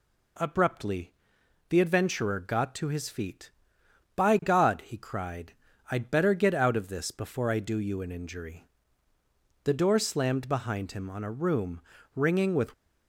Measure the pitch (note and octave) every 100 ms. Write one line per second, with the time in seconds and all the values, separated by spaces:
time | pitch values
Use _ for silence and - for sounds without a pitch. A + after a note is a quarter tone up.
0 | _ _ _ - E3+ - F3 - G2+ F#2+
1 | F2 _ _ _ _ _ _ E3+ F3 F3+
2 | F#3 - G#2+ G2 F2+ A2+ C3 - D3+ D3
3 | - - F#2+ - - _ _ _ _ _
4 | _ - F#3+ G#3+ - F3+ C#3+ F#2+ - A2+
5 | - G#2 F2+ E2+ F2 _ _ _ - B2+
6 | A#2 D3+ F#3+ F#3 G3 E3+ B2+ A2+ F#2+ F#2
7 | - - G#2+ - A#2+ A2 G2+ A2 G2+ F#2+
8 | F2+ F2 F2 F2+ E2 E2 _ _ _ _
9 | _ _ _ _ _ _ - C#3 F3+ G#3+
10 | - C#3+ C3 C3 B2+ C3+ A#2 G#2 F#2+ G#2
11 | F#2+ G2 G#2 A#2+ F3+ C#3 F#2 E2+ _ -
12 | _ C3+ D3+ F#3 F#3+ E3 A2+ - _ _